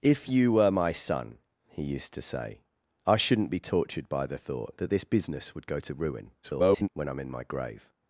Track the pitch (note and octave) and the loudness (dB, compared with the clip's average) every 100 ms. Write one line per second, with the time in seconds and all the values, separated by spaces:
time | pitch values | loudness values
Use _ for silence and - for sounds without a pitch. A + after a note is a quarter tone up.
0 | C#3+ C#3+ - C3 B2 A2 G#2 F#2+ E2+ D#2+ | 4 2 4 4 6 6 6 4 2 0
1 | - C#2+ A1 A1+ _ _ _ - C#2+ C2+ | -2 -2 -4 -14 _ _ _ -8 -4 -4
2 | - - - C2 A1 G#1+ _ _ _ _ | -6 -8 -6 -6 -8 -12 _ _ _ _
3 | - A2 - A2+ G2 E2+ - F2+ - - | 2 2 4 2 2 -2 0 0 0 -6
4 | C#2+ C#2 C2+ C#2 - C2 A1 - F2+ G2 | -4 -4 -4 -8 -8 -8 -8 -8 -2 -2
5 | - A2+ - C#2+ - D#2 - D2 - C#2 | 0 0 0 -8 -8 -12 -6 -6 -6 -6
6 | D#2 A#1+ G1+ _ - C#2 F#2 G2+ G2+ - | -4 -6 -14 _ -8 2 2 4 0 -4
7 | D2 C2+ C2+ B1 B1 C2+ B1 G#1+ _ _ | -6 -6 -8 -10 -8 -8 -8 -10 _ _